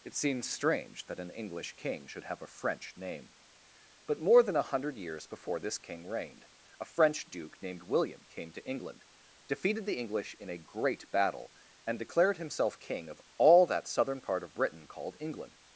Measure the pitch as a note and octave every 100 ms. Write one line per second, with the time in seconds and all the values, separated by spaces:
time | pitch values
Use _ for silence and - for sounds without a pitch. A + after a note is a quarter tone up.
0 | C3 - D3 C3 - - D3+ C3 A#1 -
1 | - F2+ F2+ G2+ G#2 E2+ D#2 - E2+ D#2+
2 | C#2 F2+ - F2 D#2 - B2 E2 - -
3 | F#2 D#2 C2 - - - - - - -
4 | - D3+ D#3+ A#3+ G#3 D#3+ B2 C3+ D3 B2
5 | E2+ D#2 - G#2+ - E2+ G2 - - E2+
6 | F2 A2 D#2+ D2 - - - - - -
7 | D#3 D3+ - F2+ D#2 - F#2 F#2 F2 D3
8 | C3+ C#2 - - E2 - - C3+ F2 -
9 | - - - - - C#3 G3 G#3+ G3+ C3+
10 | A2+ G#2 G2 - F#2+ F2+ D#2+ G#2+ C3+ A2+
11 | - G2 G2 C2+ A#1 - - - - A#2
12 | A2+ E3 F#3+ F3+ D#3+ - A2 - - G#2+
13 | D#2+ D2+ - - C3+ F3 E3 F2+ - -
14 | B2 C3+ - F#2 F2 G2+ - E2 D2+ -
15 | D#2+ - D#3 A2 B1+ - -